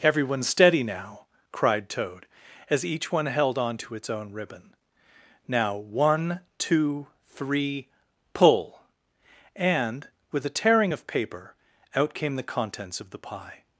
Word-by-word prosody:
"Everyone 145 -4 +3
steady 175 +1 +7
now," 115 - -9 0.3
cried - - +1
Toad - - -6 0.4
as 145 +4 +2
each 160 -2 -4
one 160 -3 +1
held 140 -2 +1
on 120 -2 -1
to 115 0 -10
its 110 - -9
own 105 -2 -6
ribbon. 105 0 -13 0.7
"Now, 115 -5 +1
one, 155 - +1 0.2
two, 145 -3 +1 0.2
three, 140 -1 -3 0.4
pull," - - +5 0.7
and, 135 -7 0 0.2
with 145 -3 -3
a 145 - -2
tearing 220 -5 +4
of 150 - -6
paper - - -5 0.4
out 140 +3 +1
came 150 -3 -3
the 130 - -4
contents 100 -6 -5
of 95 - -16
the - - -12
pie. - - -13
140 Hz, 140 wpm, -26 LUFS, 115-155 Hz, 0.7 s, steady